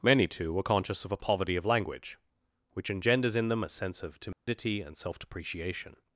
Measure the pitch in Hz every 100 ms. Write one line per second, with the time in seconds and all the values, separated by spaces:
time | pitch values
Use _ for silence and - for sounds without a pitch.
0 | 117 135 90 - 85 85 - 101 - 98
1 | 92 98 - 98 92 87 95 117 95 65
2 | - - _ _ _ _ _ - 92 98
3 | 113 127 123 113 113 113 95 - 95 -
4 | 85 - - - - 117 113 104 87 80
5 | 87 - - 90 - 82 87 - - -
6 | _